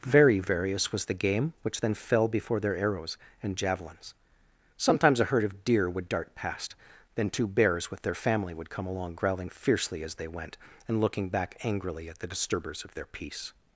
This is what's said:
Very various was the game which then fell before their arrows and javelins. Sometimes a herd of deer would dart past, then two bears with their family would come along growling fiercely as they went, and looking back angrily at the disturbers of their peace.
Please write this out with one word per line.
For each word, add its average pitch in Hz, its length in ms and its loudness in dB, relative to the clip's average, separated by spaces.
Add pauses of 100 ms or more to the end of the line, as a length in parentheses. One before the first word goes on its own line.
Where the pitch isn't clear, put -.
Very 131 340 8
various 95 520 0
was 101 140 -4
the 95 160 -4
game 107 400 2
which - 200 -4
then 110 120 0
fell 113 340 2
before 110 320 0
their 101 160 0
arrows 92 440 -2 (240)
and 98 120 -2
javelins. 92 600 -4 (600)
Sometimes 143 440 4
a 113 60 4
herd 117 180 2
of 98 200 -6
deer 107 240 4
would 90 220 -4
dart - 240 -4
past, - 400 -8 (400)
then 104 160 -2
two 120 160 0
bears 98 460 2
with 92 100 -12
their 90 140 -2
family 101 400 0
would 80 160 -10
come 95 160 -6
along 92 260 -6
growling 92 360 -2
fiercely - 520 0
as 78 140 -8
they 82 120 -8
went, 82 300 -10 (300)
and 113 140 0
looking 101 280 0
back 92 320 -4
angrily 90 480 -4
at 82 80 -16
the - 100 -10
disturbers 85 560 -4
of - 120 -18
their 76 100 -8
peace. - 480 -12 (220)